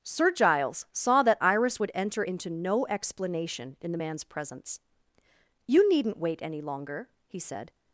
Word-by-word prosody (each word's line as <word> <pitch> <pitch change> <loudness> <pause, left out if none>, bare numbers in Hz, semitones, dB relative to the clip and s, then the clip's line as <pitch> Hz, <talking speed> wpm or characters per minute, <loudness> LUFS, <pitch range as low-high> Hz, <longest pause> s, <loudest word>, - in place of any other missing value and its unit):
Sir 340 +4 +3
Giles 360 - +2
saw 260 +3 +5
that 225 -3 +5
Iris 215 +8 +3
would 210 -1 -2
enter 205 +2 -2
into 180 -1 -5
no 185 +9 -1
explanation 165 - -3
in 170 0 -6
the 170 - -4
man's 160 -1 -5
presence. 150 -2 -7 0.9
"You 355 +11 +7
needn't 280 - +2
wait 165 0 -4
any 155 -1 -7
longer," 145 - -9 0.2
he 190 - -11
said. 170 - -5
185 Hz, 160 wpm, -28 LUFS, 160-225 Hz, 0.9 s, You